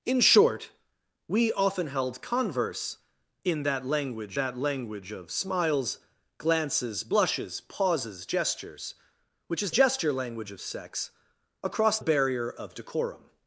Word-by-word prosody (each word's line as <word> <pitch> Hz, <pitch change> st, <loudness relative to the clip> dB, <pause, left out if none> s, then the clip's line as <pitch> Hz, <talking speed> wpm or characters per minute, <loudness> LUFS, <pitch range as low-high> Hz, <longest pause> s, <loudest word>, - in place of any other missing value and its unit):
In 255 Hz, +1 st, +2 dB
short, 430 Hz, -, +7 dB, 0.6 s
we 225 Hz, +1 st, +3 dB
often 195 Hz, -3 st, +1 dB
held 130 Hz, -3 st, -3 dB
converse 210 Hz, -, -1 dB, 0.5 s
in 165 Hz, -5 st, 0 dB
that 135 Hz, -2 st, 0 dB
language 130 Hz, -7 st, -2 dB
that 130 Hz, -2 st, -1 dB
language 120 Hz, -8 st, -4 dB
of 90 Hz, -4 st, -10 dB
smiles, 160 Hz, -9 st, 0 dB, 0.4 s
glances, 145 Hz, -, +1 dB
blushes, -, -, +1 dB
pauses, 130 Hz, -, -2 dB
gestures, -, -, -2 dB, 0.5 s
which 170 Hz, +4 st, -2 dB
is 195 Hz, -5 st, -2 dB
gesture 255 Hz, -, +4 dB
language 115 Hz, -6 st, -5 dB
of 100 Hz, -, -13 dB
sex -, -, -6 dB, 0.5 s
across 220 Hz, 0 st, +3 dB
barrier 135 Hz, -, +1 dB
of -, -, -11 dB
decorum. -, -, -5 dB
145 Hz, 120 wpm, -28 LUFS, 120-185 Hz, 0.6 s, short